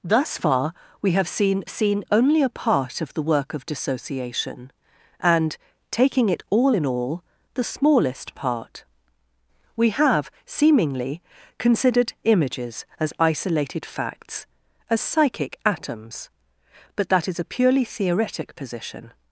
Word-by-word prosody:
Thus 225 - +2
far 130 +5 +1 0.3
we 195 - +2
have 190 0 +2
seen 195 0 +1
seen 205 -1 0
only 275 +9 +5
a 270 - +3
part 135 - -1
of 160 -4 -5
the 155 - -2
work 150 -1 0
of 145 - -7
dissociation 130 -3 -4 0.5
and, 165 -3 +3 0.3
taking 250 -3 +3
it 175 - -1
all 250 +5 +4
in 175 -11 +2
all, 130 +7 -2 0.3
the 250 - 0
smallest 260 - +1
part. 120 -4 -5 0.9
We 230 0 +4
have, 295 +8 +2 0.2
seemingly, 175 - +2 0.4
considered 245 0 +3
images 130 - +1
as 155 -1 -1
isolated 160 -2 0
facts, - - -7 0.4
as 225 -1 +2
psychic 305 -5 +1
atoms; 115 - -3 0.7
but 200 -3 -2
that 185 -1 +3
is 175 -1 -4
a 170 - -5
purely 255 +1 +4
theoretic 205 -1 -2
position. 120 -5 -10
180 Hz, 125 wpm, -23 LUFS, 140-235 Hz, 0.9 s, only